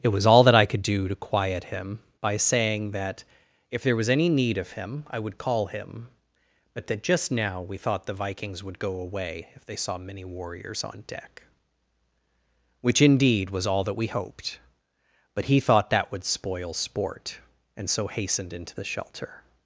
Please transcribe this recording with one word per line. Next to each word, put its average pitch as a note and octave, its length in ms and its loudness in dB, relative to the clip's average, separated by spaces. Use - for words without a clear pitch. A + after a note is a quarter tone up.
It B2 60 4
was G2 160 0
all A#2 180 12
that A#2+ 120 10
I A2 100 8
could G2+ 160 -2
do G2 260 0
to G2 80 -2
quiet F#2+ 500 -2
him G2 340 -8
by G#2+ 160 -2
saying G#2+ 540 0
that F#2+ 320 -6
if A#2+ 140 -6
there B2+ 120 2
was A2 140 0
any D3+ 200 4
need B2+ 280 2
of - 140 -6
him A2+ 400 -10
I B2 80 -6
would G#2+ 180 -8
call A2+ 300 -2
him, G#2 400 -12
but A2+ 140 -10
that G#2+ 160 -4
just - 280 0
now G#2 300 -2
we F#2+ 160 -10
thought G#2 300 -2
the G#2 60 -6
Vikings G2 500 -8
would F#2+ 160 -12
go F#2+ 200 -4
away F2+ 540 -8
if - 120 -20
they G#2+ 100 -10
saw F#2+ 240 -6
many F#2+ 260 -12
warriors F2+ 580 -10
on - 220 -12
deck. - 380 -14
Which B2 200 4
indeed B2+ 500 6
was F#2+ 160 -2
all G2 160 2
that G2+ 140 -2
we A2+ 100 0
hoped, - 520 -8
but G2+ 100 -2
he C3+ 140 6
thought A2 320 4
that G#2 200 2
would F#2+ 140 -8
spoil F2+ 480 -4
sport, - 680 -6
and F#2+ 120 -6
so G#2 180 -2
hastened F#2+ 460 -4
into E2+ 200 -10
the G2+ 100 -8
shelter. - 600 -10